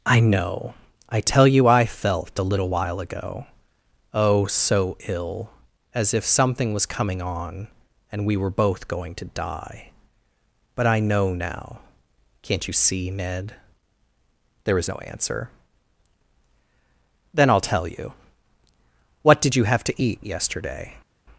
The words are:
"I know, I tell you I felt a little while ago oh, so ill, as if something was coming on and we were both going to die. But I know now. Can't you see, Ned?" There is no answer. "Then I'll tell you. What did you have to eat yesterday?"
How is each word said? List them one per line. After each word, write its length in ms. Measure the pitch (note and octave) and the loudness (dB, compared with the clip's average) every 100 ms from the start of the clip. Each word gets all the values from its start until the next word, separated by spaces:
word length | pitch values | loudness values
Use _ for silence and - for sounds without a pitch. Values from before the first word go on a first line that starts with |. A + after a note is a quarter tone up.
"I 140 | - A#2+ | 4 4
know, 540 | A2+ G2 F2+ F#2+ - - - _ _ | 6 4 0 -6 -10 -14 -20 _ _
I 120 | A2 | -2
tell 260 | - C3+ C3+ | 2 6 6
you 200 | C3+ B2 | 8 6
I 180 | A#2+ | 6
felt 540 | A#2 - G#2 F2 E2+ - | 4 -2 -2 -2 -4 -4
a 60 | |
little 260 | F#2+ G2 F#2 | -2 -2 0
while 320 | F2 F2+ F2+ | -2 -2 -6
ago 480 | E2+ - G2 - - _ _ _ _ _ _ | -8 -10 -10 -12 -14 _ _ _ _ _ _
oh, 340 | A2 G#2+ G#2 G2 | 0 4 4 2
so 500 | - - G2+ F#2 - - | -2 2 2 0 -4 -6
ill, 440 | F2 F2 F#2 G#2+ - _ _ _ | -6 -6 -8 -10 -16 _ _ _
as 180 | - G#2+ | -4 -2
if 140 | - | -2
something 480 | - - C3 B2 A#2+ | 0 2 2 2 -2
was 140 | G#2 - | -2 -4
coming 340 | - G#2+ F#2 | -2 -4 -2
on 460 | F2+ F2 E2+ F2+ G#2 _ _ _ _ | -6 -6 -8 -10 -14 _ _ _ _
and 140 | G#2 | -4
we 100 | G#2 | -2
were 140 | G2+ F#2+ | 0 0
both 380 | G2+ G#2 F2+ - | 0 0 0 -6
going 260 | F2 E2+ | -8 -8
to 120 | E2 | -10
die. 680 | D#2+ - E2+ D#2+ - - - _ _ _ _ _ _ _ _ | -10 -8 -6 -8 -12 -18 -20 _ _ _ _ _ _ _ _
But 120 | - A#2 | -2 2
I 120 | A2 | 2
know 340 | G#2+ G#2 F#2+ | 2 2 0
now. 480 | F2+ F2 - - - - _ _ _ _ _ | -2 -6 -8 -12 -18 -20 _ _ _ _ _
Can't 260 | - F#2 - | -4 -4 -2
you 60 | |
see, 380 | F#2+ - F#2 F#2 | -2 0 -2 -4
Ned?" 420 | F#2+ F2+ F2+ G2+ - _ _ _ _ _ _ _ _ _ _ | -6 -4 -6 -8 -16 _ _ _ _ _ _ _ _ _ _
There 140 | - F#2 | 0 0
is 100 | E2+ | 0
no 80 | |
answer. 540 | - - - - - B2 - _ _ _ _ _ _ _ _ _ _ _ _ _ _ _ _ _ | -8 -12 -8 -6 -6 -8 -14 _ _ _ _ _ _ _ _ _ _ _ _ _ _ _ _ _
"Then 160 | - C#3 | 2 6
I'll 120 | G2+ | 4
tell 260 | - F#2 F2 | 2 -2 -4
you. 260 | - - - _ _ _ _ _ _ _ _ _ _ | -8 -12 -14 _ _ _ _ _ _ _ _ _ _
What 200 | D3+ D3 | 6 6
did 140 | C#3+ | 6
you 100 | B2+ | 2
have 180 | A2 A#2+ | 2 2
to 160 | - - | -2 -2
eat 220 | B2+ - | -2 -2
yesterday?" 720 | - F2 - - C#2 C2+ - - _ _ - | -8 -6 -6 -6 -8 -8 -12 -16 _ _ -20